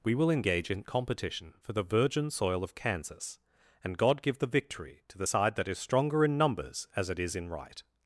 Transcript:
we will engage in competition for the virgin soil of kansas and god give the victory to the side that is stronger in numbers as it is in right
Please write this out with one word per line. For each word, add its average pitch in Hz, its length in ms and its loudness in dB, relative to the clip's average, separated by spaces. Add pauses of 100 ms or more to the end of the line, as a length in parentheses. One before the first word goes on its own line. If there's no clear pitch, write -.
we 175 120 2
will 165 160 4
engage 98 400 2
in 98 120 -4
competition 117 800 -4
for 110 120 -10
the 104 100 0
virgin 135 480 2
soil 92 320 0
of - 120 -8
kansas - 640 -6 (440)
and 92 140 -4
god 135 240 4
give 135 180 0
the 139 60 2
victory - 640 -4
to - 80 -20
the 95 100 0
side 104 300 2
that 95 140 -2
is 95 100 -4
stronger 147 440 2
in 147 140 2
numbers 139 580 0
as 92 140 -2
it 90 100 -4
is 87 160 -2
in 87 140 -6
right 71 340 -10 (220)